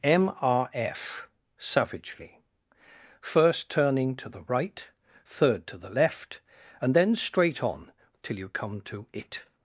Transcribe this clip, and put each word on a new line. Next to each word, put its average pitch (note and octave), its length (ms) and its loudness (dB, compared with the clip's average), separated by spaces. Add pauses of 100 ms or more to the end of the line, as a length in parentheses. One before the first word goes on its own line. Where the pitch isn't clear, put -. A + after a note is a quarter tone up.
M F3 280 4 (100)
R. B2+ 320 2
F. - 540 -8 (320)
(savagely). - 800 -4 (800)
First - 480 2
turning C3+ 460 2
to C3 140 -12
the - 180 -14
right, C3 400 -2 (380)
third A2+ 400 2
to G2 120 -14
the F#2 120 -14
left, - 500 -2 (400)
and C3 140 2
then F#3+ 220 6
straight E3+ 480 0
on D#2 260 -4 (320)
till G#2+ 160 -6
you F#2+ 100 -8
come G#2 340 -6
to G#2 320 -12
it! - 320 -12 (180)